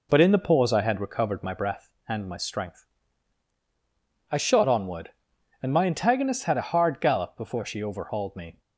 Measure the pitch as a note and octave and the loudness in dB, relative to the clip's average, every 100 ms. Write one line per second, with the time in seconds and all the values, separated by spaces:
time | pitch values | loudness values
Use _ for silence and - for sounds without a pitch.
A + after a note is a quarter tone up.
0 | _ C#3+ F3+ G3+ - D3+ A#2+ A2 G#2+ G2 | _ 6 6 4 4 4 4 2 2 -2
1 | G2+ - A2 G2 F#2 F#2 G2 - _ _ | -4 -2 -2 -2 -6 -4 -4 -6 _ _
2 | - A2 F#2+ F2 - - F2+ - _ _ | -8 -8 -6 -8 -8 -8 -8 -14 _ _
3 | _ _ _ _ _ _ _ _ _ _ | _ _ _ _ _ _ _ _ _ _
4 | _ _ _ C#3+ - A#3 C3+ A#2 F#2+ E2+ | _ _ _ -2 4 4 4 2 0 -8
5 | E2 _ _ _ _ _ C3 D3 F#3 D#3+ | -12 _ _ _ _ _ 0 2 0 0
6 | G#3 C4 C4+ B3 - C3+ - E3+ E3+ C#3+ | 0 0 -2 -4 -2 -2 0 0 0 0
7 | D#3 A2 F2 - A2+ A#2+ G2+ G#2 G#2 G2 | 0 0 -4 -8 -6 -6 -6 -6 -6 -6
8 | E2+ G#2+ G2 F#2+ E2+ - _ | -8 -8 -8 -10 -14 -18 _